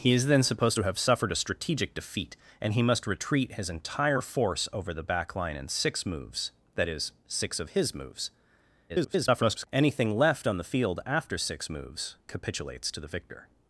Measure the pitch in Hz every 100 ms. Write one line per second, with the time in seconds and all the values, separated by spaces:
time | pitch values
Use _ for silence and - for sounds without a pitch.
0 | 127 123 135 143 127 110 117 113 95 90
1 | - 120 107 85 - 95 - 156 98 -
2 | - - - - - - 107 107 120 117
3 | - 92 - 143 127 - 87 82 - -
4 | 147 135 - - 107 80 - 110 87 80
5 | 80 87 85 98 85 73 69 - 156 -
6 | 104 78 57 - - _ _ - 85 76
7 | - _ _ - 104 - 80 196 151 73
8 | 65 52 - _ _ _ _ _ _ 185
9 | 147 185 131 120 117 - - 135 147 -
10 | 110 104 156 - 120 95 85 131 110 90
11 | - 156 - 90 - 80 - 76 64 -
12 | - - - - - - 69 65 - -
13 | 76 90 _ - - _